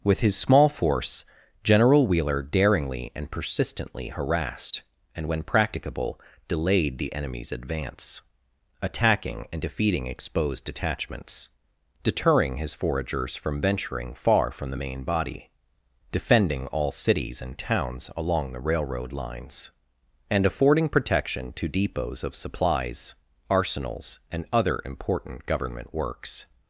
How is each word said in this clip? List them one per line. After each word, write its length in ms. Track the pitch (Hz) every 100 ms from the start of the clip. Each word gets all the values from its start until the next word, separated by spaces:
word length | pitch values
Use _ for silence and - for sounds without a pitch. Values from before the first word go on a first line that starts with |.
With 180 | 101 95
his 140 | 110
small 320 | - - 131 147
force, 580 | - 82 67 - - - _ _ _
General 440 | - 104 120 147 113
Wheeler 340 | 85 73 71
daringly 680 | 69 92 101 95 69 64 62
and 140 | - 73
persistently 800 | - - - - - - - 58
harassed, 720 | - 71 82 67 - - - _ _ _
and, 140 | - 80
when 160 | 80
practicable, 760 | 82 110 107 - - - 60 - - _ -
delayed 500 | 80 85 98 76 65
the 140 | 71
enemy's 400 | 73 73 60 58
advance, 720 | 64 64 80 69 - - - _ _ _ _ _ _
attacking 680 | - - 113 104 69 55 60
and 80 | 80
defeating 480 | 78 - 107 82 64
exposed 560 | - - - 76 65
detachments, 840 | - - 82 73 - - - - - _ _ _ _ _
deterring 540 | 113 - 170 147 71 65
his 180 | 76
foragers 640 | - 87 67 65 69 64 -
from 260 | - 73
venturing 540 | 95 98 - 64 60
far 380 | - - 104 60
from 180 | - 67
the 60 |
main 280 | 67 69 65
body, 480 | 69 82 78 - - _ _ _ _ _ _
defending 540 | 85 - 117 90 67 64
all 240 | 76 73
cities 480 | - - 90 57 58
and 180 | 64 -
towns 520 | - 110 65 64 - -
along 340 | 80 82 67
the 80 | 64
railroad 540 | 71 82 69 64 64
lines, 560 | 67 60 60 65 - - _ _ _ _ _ _
and 140 | 104
affording 460 | 95 - 139 156 160
protection 640 | 143 - 80 - - 64
to 160 | - 82
depots 520 | 92 101 - 60 62
of 140 | 76 -
supplies, 800 | - - 90 71 62 58 - - _ _ _
arsenals, 680 | 95 95 - 64 55 - - _
and 140 | 85 -
other 300 | 117 90 67
important 600 | 67 65 - 90 - 65 -
Government 480 | 76 64 58 57
works. 500 | 78 64 - - - - _